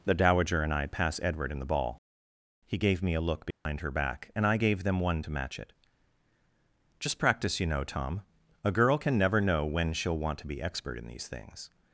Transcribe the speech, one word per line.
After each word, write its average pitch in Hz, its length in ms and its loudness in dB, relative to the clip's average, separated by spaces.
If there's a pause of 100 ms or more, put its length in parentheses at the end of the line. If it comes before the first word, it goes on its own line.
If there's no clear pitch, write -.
The 95 80 2
Dowager 90 480 4
and 78 120 0
I 71 140 -2
pass 80 340 -2
Edward 76 300 -2
in 71 80 -6
the 67 60 -6
ball. 67 320 -2 (680)
He - 120 -4
gave 95 260 2
me 90 100 2
a 82 80 0
look 82 240 -2
behind 76 360 -6
her 73 100 -4
back, 69 440 -4
and 107 120 2
I 107 100 2
gave 104 280 2
them 95 160 2
one 87 240 0
to 78 100 -8
match 67 280 -6
it. - 140 -14 (1300)
Just - 200 -6
practice, - 420 2
you 90 60 2
know, 71 180 0
Tom. 73 380 -4 (420)
A 104 60 4
girl 120 280 4
can 127 220 0
never 98 220 4
know 85 240 2
when 80 280 0
she'll 82 240 -2
want 76 220 -2
to - 80 -14
be 69 160 -6
expert 67 340 -6
in 58 100 -12
these 60 200 -12
things. - 440 -14 (220)